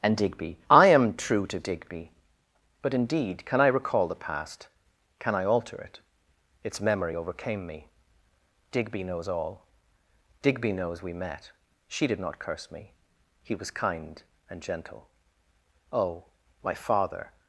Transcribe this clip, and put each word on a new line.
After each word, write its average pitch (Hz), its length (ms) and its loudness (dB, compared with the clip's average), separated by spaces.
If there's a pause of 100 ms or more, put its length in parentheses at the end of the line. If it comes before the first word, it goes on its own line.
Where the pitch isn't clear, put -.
And 107 140 2
Digby, 87 400 -2 (120)
I 160 180 12
am 131 260 8
true 104 340 0
to 92 120 -6
Digby. 85 520 -8 (720)
But, 135 140 -2
indeed, 120 500 0
can 127 160 2
I 143 60 6
recall 127 400 2
the 85 80 -6
past; - 520 -10 (520)
can 110 160 -2
I 95 100 0
alter 113 340 0
it? - 200 -18 (640)
Its - 180 -8
memory 98 340 0
overcame 90 500 -6
me. 78 220 -14 (840)
Digby 107 320 -2
knows 90 240 -6
all; 85 380 -6 (760)
Digby 120 300 2
knows 87 300 -4
we 90 100 -8
met; 87 400 -10 (360)
she - 200 -2
did 101 120 0
not 90 200 -6
curse - 320 -8
me; - 200 -16 (520)
he 107 120 -4
was 101 160 -10
kind 82 500 -4 (280)
and 90 120 -10
gentle. - 460 -8 (840)
Oh! 92 320 -2 (400)
my 95 100 -2
father! - 580 0 (160)